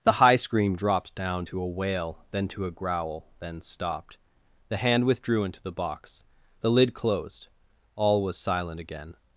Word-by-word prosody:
The - - +7
high 125 0 +9
scream 105 -5 +1
dropped 95 0 0
down 90 -1 -4
to 90 +2 -6
a 90 - -3
wail, 90 -3 -3
then 100 -1 -1
to 100 -2 -6
a 90 - -4
growl, 80 -3 -5
then 85 -1 -9
stopped. 85 -3 -7 0.5
The - - -2
hand 120 0 +4
withdrew 120 -4 +2
into 95 - -7
the - - -8
box. - - -7 0.4
The 115 - +2
lid 125 0 +6
closed. - - -3 0.5
All 105 -1 +4
was 95 -2 -3
silent 90 -3 -2
again. 80 0 -12
95 Hz, 175 wpm, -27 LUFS, 85-105 Hz, 0.5 s, high